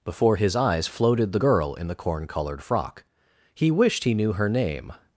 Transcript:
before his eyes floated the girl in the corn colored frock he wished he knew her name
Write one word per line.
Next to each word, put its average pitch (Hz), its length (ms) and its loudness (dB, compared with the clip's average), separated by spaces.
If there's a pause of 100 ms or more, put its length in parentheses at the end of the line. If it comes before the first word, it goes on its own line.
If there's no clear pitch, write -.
before 110 320 2
his 95 200 0
eyes 107 320 0
floated 117 440 0
the 101 80 -2
girl 101 400 2
in 85 140 -8
the 87 60 -6
corn 80 320 -4
colored 73 360 -6
frock - 440 -4 (500)
he 156 160 2
wished 202 360 2
he 120 100 2
knew 107 180 0
her 104 160 0
name 82 440 -2 (240)